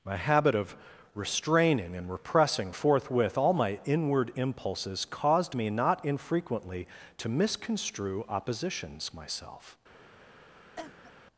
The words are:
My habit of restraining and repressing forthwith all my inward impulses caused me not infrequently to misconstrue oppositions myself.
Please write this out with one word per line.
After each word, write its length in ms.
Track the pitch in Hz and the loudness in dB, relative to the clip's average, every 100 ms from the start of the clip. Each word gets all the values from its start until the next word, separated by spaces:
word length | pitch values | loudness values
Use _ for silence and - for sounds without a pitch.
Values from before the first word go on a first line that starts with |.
My 140 | 101 98 | -6 -4
habit 380 | 104 151 147 | 4 6 6
of 200 | 113 98 - - - - | 4 0 -10 -20 -20 -14
restraining 800 | 107 98 - 151 165 165 135 87 | -8 -4 -4 2 4 6 4 0
and 140 | 90 90 | -8 -6
repressing 640 | 92 - 165 147 - 95 | -8 2 4 6 2 -4
forthwith 640 | - 147 139 - 123 104 - | 0 4 4 2 2 2 2
all 160 | 147 | 2
my 280 | 175 107 101 | 2 0 0
inward 460 | - 151 151 139 117 127 | 0 0 2 2 0 -2
impulses 680 | 131 123 101 90 98 95 | -4 -2 -6 -4 -6 -6
caused 520 | - - 147 165 170 | -8 -2 2 2 2
me 160 | 127 107 | -2 -2
not 340 | 107 139 180 | 2 2 0
infrequently 840 | 147 143 - 170 175 110 92 90 90 - - - | -2 -4 -2 -2 -2 -6 -4 -10 -10 -16 -20 -8
to 140 | 107 | -2
misconstrue 960 | 127 214 - - 214 - - 101 95 117 | 0 0 -2 -4 -4 -4 -6 -4 -4 -4
oppositions 840 | 101 - 113 92 - 80 76 - | -4 -4 -4 -4 -6 -10 -10 -12
myself. 640 | 80 76 - 82 - - - - - - - - - - - - - 320 - - - - | -12 -10 -10 -12 -16 -20 -20 -20 -20 -20 -20 -20 -20 -20 -20 -18 -16 -16 -18 -20 -20 -20